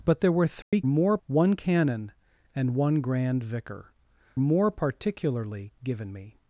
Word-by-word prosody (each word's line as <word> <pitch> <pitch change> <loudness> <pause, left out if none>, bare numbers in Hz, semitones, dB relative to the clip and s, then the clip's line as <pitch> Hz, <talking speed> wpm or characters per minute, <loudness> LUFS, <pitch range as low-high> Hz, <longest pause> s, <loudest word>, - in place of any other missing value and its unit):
But 165 -2 +2
there 190 -3 +5
were 170 0 +4
three 205 +5 -2
more, 165 +10 +3
one 165 +8 +4
canon, 145 - 0 0.4
and 130 -2 -1
one 145 +2 +2
grand 130 -1 -1
vicar, 115 0 -10 0.4
more 165 +11 +3
particularly 130 - -4
given 110 -6 -6
me. 100 +2 -16
140 Hz, 140 wpm, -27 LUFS, 120-170 Hz, 0.4 s, there